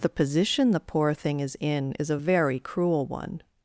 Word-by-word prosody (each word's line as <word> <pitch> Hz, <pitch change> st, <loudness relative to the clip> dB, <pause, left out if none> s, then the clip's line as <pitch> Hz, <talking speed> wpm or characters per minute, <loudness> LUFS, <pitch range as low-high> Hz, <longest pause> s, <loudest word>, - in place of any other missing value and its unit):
The 170 Hz, -, +2 dB
position 180 Hz, -, +2 dB
the 175 Hz, -, +2 dB
poor 150 Hz, -1 st, 0 dB
thing 150 Hz, -1 st, -3 dB
is 140 Hz, -1 st, -4 dB
in 145 Hz, -3 st, -2 dB
is 150 Hz, -, -3 dB
a 150 Hz, -, +1 dB
very 150 Hz, -3 st, +2 dB
cruel 165 Hz, -2 st, 0 dB
one!" 180 Hz, +2 st, -9 dB
150 Hz, 195 wpm, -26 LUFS, 145-175 Hz, -, The